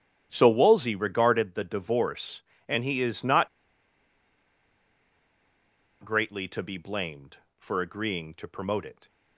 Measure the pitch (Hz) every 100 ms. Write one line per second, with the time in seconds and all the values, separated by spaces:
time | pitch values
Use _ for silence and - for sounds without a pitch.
0 | _ _ _ - 123 113 180 220 123 98
1 | 101 117 117 117 104 98 92 104 92 120
2 | 92 69 - - _ _ - 117 131 131
3 | 123 107 127 147 - _ _ _ _ _
4 | _ _ _ _ _ _ _ _ _ _
5 | _ _ _ _ _ _ _ _ _ _
6 | 95 110 110 101 95 - 90 92 90 101
7 | 87 71 69 - _ _ - 95 87 101
8 | 110 90 80 80 - - 95 104 - -
9 | _ _ _